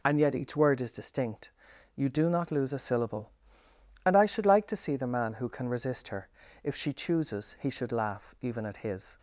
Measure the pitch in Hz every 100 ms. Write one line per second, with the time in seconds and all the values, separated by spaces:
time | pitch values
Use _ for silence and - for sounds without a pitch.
0 | - 147 147 135 - 143 151 131 120 -
1 | - - 120 101 - _ - - _ -
2 | 135 151 165 175 170 147 135 139 - 120
3 | 113 107 107 _ _ - _ _ - -
4 | 185 196 208 - 202 202 208 208 - 135
5 | 127 123 113 110 123 - 123 120 135 123
6 | - 98 - _ - - 147 - 151 135
7 | - 165 151 101 - - 139 - 123 117
8 | 107 98 - - 127 117 107 - 110 95
9 | - -